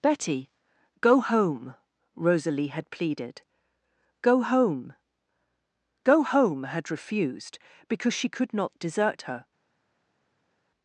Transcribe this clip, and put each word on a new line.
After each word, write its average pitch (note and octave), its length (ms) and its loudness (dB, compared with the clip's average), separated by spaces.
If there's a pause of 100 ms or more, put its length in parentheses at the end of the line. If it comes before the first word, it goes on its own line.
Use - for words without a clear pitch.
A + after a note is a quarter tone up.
"Betty, E3 480 -2 (500)
go B3 220 6
home," E3 540 0 (400)
Rosalie D#3 580 0
had - 160 -10
pleaded. C#3 540 -6 (800)
"Go B3 180 4
home A3 520 0 (1080)
go D4 200 6
home." G3+ 400 2
had D3 260 -8
refused, - 720 -4 (280)
because A#3 280 -2
she - 120 -4
could - 280 -4
not G3+ 240 -2
desert G#3 500 -2
her. B2+ 160 -10 (1400)